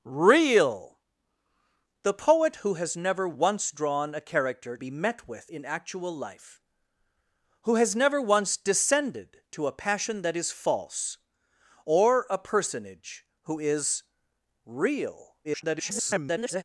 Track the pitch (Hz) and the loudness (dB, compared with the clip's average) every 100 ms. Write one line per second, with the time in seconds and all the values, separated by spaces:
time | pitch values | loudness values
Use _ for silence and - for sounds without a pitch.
0 | - 135 180 302 302 220 143 101 85 _ | -8 6 8 8 8 6 6 0 -12 _
1 | _ _ _ _ _ _ _ _ _ _ | _ _ _ _ _ _ _ _ _ _
2 | 202 196 - 320 320 - 208 165 170 170 | -4 0 4 6 4 0 -4 -2 -4 -2
3 | 185 185 185 131 175 208 - 143 151 143 | -2 -2 -4 2 0 2 -6 -4 -2 -2
4 | 147 151 - 165 131 123 123 123 131 143 | -4 -8 -2 0 0 -4 -12 -12 -10 -4
5 | 202 233 - 110 - 160 135 165 - 185 | -4 -4 -14 -16 -14 -14 -8 -8 -8 -8
6 | 175 156 113 90 - - _ _ _ _ | -8 -8 -10 -12 -20 -20 _ _ _ _
7 | _ _ _ _ _ _ - 226 226 208 | _ _ _ _ _ _ 0 2 2 2
8 | 277 285 226 208 196 - 196 190 - 277 | 0 0 2 2 2 -4 0 0 2 2
9 | 277 120 90 _ _ - 143 - 202 202 | 0 -8 -16 _ _ -4 -4 -2 -4 -2
10 | - 214 170 165 160 - 170 117 82 - | -4 -4 -4 -4 -6 -4 -2 -2 -4 -8
11 | - - _ _ _ _ _ _ - 165 | -8 -10 _ _ _ _ _ _ 2 4
12 | 220 254 - 190 - 208 170 127 101 95 | 6 2 0 -6 0 -2 0 -8 -10 -18
13 | - - _ _ - 156 151 151 139 - | -18 -20 _ _ -10 -4 -2 -2 -2 -4
14 | _ _ _ _ _ _ - 120 214 277 | _ _ _ _ _ _ -14 -2 -2 0
15 | 123 82 - _ 151 147 160 156 - 202 | -6 -8 -20 _ -8 -4 -4 -4 -4 -6
16 | - 196 143 170 240 190 | -4 -4 -2 -4 -4 -6